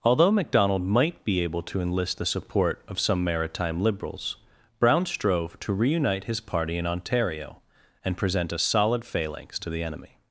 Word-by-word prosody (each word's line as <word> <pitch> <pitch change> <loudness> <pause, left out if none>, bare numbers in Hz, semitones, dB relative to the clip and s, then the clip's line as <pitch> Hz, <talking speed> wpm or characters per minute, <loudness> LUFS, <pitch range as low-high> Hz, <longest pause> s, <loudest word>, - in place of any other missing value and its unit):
Although 155 +11 +6
Macdonald 100 - +3
might 125 - +2
be 95 -4 +1
able 85 0 -2
to 95 - -4
enlist 90 0 -1
the - - -4
support - - 0
of - - -5
some 90 - +2
maritime 85 0 -2
Liberals, 105 -1 -2 0.4
Brown 155 +10 +5
strove 90 - -1
to 100 - -3
reunite 115 - +1
his 115 +2 -2
party 85 -6 -3
in 85 0 -2
Ontario 85 -1 -2 0.4
and 90 -1 -2
present 90 -3 0
a 85 - -3
solid 110 +7 +3
phalanx 80 -9 -4
to - - -7
the 80 0 -3
enemy. 80 -2 -9
95 Hz, 170 wpm, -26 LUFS, 85-115 Hz, 0.4 s, Although